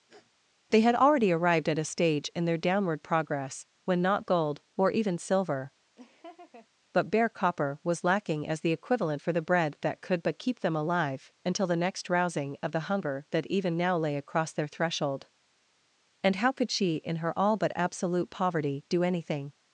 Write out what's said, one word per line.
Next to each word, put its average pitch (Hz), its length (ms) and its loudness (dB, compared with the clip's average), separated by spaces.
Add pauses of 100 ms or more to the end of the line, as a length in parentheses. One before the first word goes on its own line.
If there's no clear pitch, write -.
(720)
They 220 100 6
had 240 140 6
already 254 380 6
arrived 165 360 2
at 156 100 2
a 156 60 -2
stage 156 480 0
in 170 120 -2
their 165 120 2
downward 175 460 0
progress 151 640 -4 (180)
when 180 160 2
not 196 240 0
gold, 160 360 0 (160)
or 190 160 2
even 202 260 0
silver, 160 540 -2 (1200)
but 165 180 0
bare 220 200 2
copper, 151 520 -2
was 175 220 -2
lacking 180 420 0
as 156 140 -4
the 165 120 2
equivalent 160 500 -2
for 175 120 -4
the 165 100 0
bread 165 400 0
that - 200 -2
could 180 220 -2
but - 160 -2
keep - 200 -4
them 165 160 0
alive 151 560 -2 (140)
until 185 220 0
the 170 80 2
next 175 340 -2
rousing 170 540 0
of 156 80 -4
the 156 160 -4
hunger 151 420 -4
that 160 160 0
even 180 320 0
now 180 180 2
lay 156 200 0
across 160 360 -2
their 156 140 -2
threshold. 147 600 -4 (960)
And 190 120 2
how 233 160 0
could 254 200 -2
she, 170 240 0
in 165 220 -4
her 165 200 -4
all 208 180 2
but 180 200 0
absolute 175 560 -2
poverty, 147 580 -2
do 175 140 2
anything? 160 480 -2 (220)